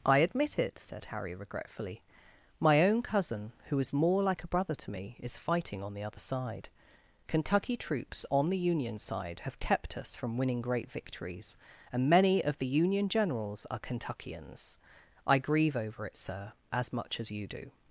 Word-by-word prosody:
"I 135 +1 +7
admit 255 - +4
it," - - -1
said - - -1
Harry - - -7
regretfully. - - -9 0.6
"My 155 -1 +7
own 215 +5 +4
cousin, 120 - -1 0.2
who 145 - 0
is 135 -1 +2
more 170 +7 +3
like 190 -2 +1
a 170 - -11
brother 180 -2 0
to 120 - -7
me, 100 +4 -9
is 120 0 0
fighting 170 - -1
on 100 +1 -8
the 100 +1 -7
other 105 +2 -8
side. 130 -3 -1 0.6
Kentucky 200 +9 +2
troops 150 - -1
on 140 +4 +3
the 190 - +1
Union 155 -11 0
side 90 -4 0
have - - -9
kept - - 0
us - - -1
from 120 0 -5
winning 130 -2 0
great 120 -1 -2
victories, - - -3 0.4
and 130 +3 +1
many 190 +2 +7
of 150 0 -2
the 130 - -2
Union 180 +9 +2
generals 115 - 0
are - - -4
Kentuckians. - - -3 0.5
I 135 - +7
grieve 150 +1 +2
over 110 -1 -5
it, - - -11
sir, 100 +3 0 0.2
as 125 0 +1
much 120 -1 -3
as 115 -2 -2
you 105 -1 -6
do." - - -11
135 Hz, 180 wpm, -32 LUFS, 115-175 Hz, 0.6 s, I